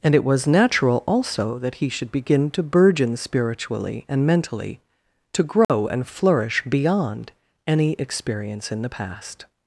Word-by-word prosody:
And 155 -1 +5
it 145 - +5
was 135 +1 +1
natural 150 - +4
also 125 - -1
that 125 0 -5
he 145 - -3
should 120 -2 -6
begin 140 +2 +1
to 180 +5 -2
burgeon 160 -6 +4
spiritually 115 -4 -4
and 135 0 0
mentally, 150 - -1 0.5
to 185 - +2
grow 155 - +2
and 125 +1 -4
flourish 155 - +1
beyond 140 - -1 0.4
any 155 0 +2
experience 105 -6 -6
in 110 +1 -5
the 125 - -5
past. 100 -6 -11
135 Hz, 150 wpm, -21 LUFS, 115-155 Hz, 0.5 s, And